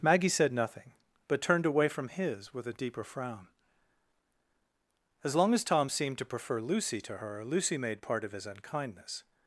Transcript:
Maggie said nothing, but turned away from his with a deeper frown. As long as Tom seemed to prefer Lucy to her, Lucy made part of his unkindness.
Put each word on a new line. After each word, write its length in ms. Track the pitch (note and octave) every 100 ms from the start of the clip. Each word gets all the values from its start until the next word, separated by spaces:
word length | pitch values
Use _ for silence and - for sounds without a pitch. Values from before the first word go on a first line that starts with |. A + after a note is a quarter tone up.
Maggie 260 | D#3 F3+ F3+
said 240 | - D3
nothing, 420 | B2 A2+ - - _ _ _ -
but 140 | C#3+
turned 240 | - F3 E3
away 240 | D3 D3
from 180 | - B2+
his 460 | F3 F3+ G2+ G2+
with 120 | B2+ A#2
a 80 |
deeper 300 | A2+ B2 A#2
frown. 440 | G#2+ - B2 G#2+ F2+ _ _ _ _ _ _ _ _ _ _ _ _ _ _ _ _ _
As 120 | C#3+ D3
long 180 | G3+
as 120 | A#3+ -
Tom 240 | D#3+ C#3
seemed 320 | - C#3+ C3
to 60 | B2
prefer 360 | A#2+ - A#2
Lucy 400 | A#2 G#3+ - A2
to 160 | - G2+
her, 260 | G#2+ G#2
Lucy 340 | A#2 F3 - D3+
made 240 | A#2+ G#2+
part 220 | - A2+
of 80 | G#2
his 140 | G2+ G2+
unkindness. 760 | G2 - D3+ C3+ F2+ - - _ _